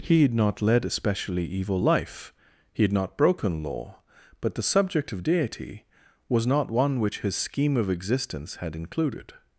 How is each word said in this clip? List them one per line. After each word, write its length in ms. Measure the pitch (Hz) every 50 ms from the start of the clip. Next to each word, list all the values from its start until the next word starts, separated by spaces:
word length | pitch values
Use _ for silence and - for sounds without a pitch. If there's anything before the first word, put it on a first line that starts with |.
He 220 | - - 170 160 151
had 100 | 127 117
not 280 | 113 110 104 104 -
led 220 | 107 107 117 120 -
a 60 | 95
specially 560 | - - - 110 98 - - - 90 90 87
evil 360 | - 92 95 92 104 98 92
life; 520 | 98 147 170 113 71 - - - - - _ _ _ _ _ _ _ _
he 120 | _ - 110
had 80 | 95
not 260 | 101 98 95 90 _
broken 440 | - 143 175 180 - - 98 85 78
law, 380 | 78 71 65 58 58 - - _ _ _ _ - - _ - _
but 140 | - 113 -
the 80 | -
subject 500 | 107 - - 196 196 180 - 156 139 -
of 100 | 110 90
Deity 640 | 92 151 175 180 143 107 - - 67 - - 107 _ _ _ _ _ _ _ _ _
was 180 | _ 127 113 113
not 240 | 123 135 151 139 98
one 280 | 113 120 139 143 139 127
which 200 | 110 104 - -
his 160 | - 101 92
scheme 400 | - - - - 135 143 147 139
of 140 | 127 107 95
existence 680 | 92 87 95 98 120 135 - - - 73 73 90 -
had 200 | - 90 82 78
included. 580 | 80 82 - - - 160 139 - - - - - - _ _ _